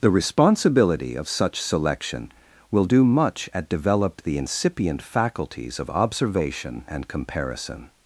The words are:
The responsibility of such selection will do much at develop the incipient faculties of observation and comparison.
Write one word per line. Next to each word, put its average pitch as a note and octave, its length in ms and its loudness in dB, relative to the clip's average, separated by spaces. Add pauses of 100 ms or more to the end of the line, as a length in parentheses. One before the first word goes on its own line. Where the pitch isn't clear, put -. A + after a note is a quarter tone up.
The A#2 80 6
responsibility F#2+ 1040 4
of C#2 160 -8
such - 320 -2
selection D2 680 -4 (400)
will G2+ 140 4
do B2 200 4
much C3 520 2
at F2 120 -4
develop G2 540 0
the D2 160 -2
incipient D#2+ 640 -2
faculties - 800 -4
of C2+ 100 -8
observation F#2 960 -2
and C#2+ 200 -8
comparison. C2+ 840 -8 (160)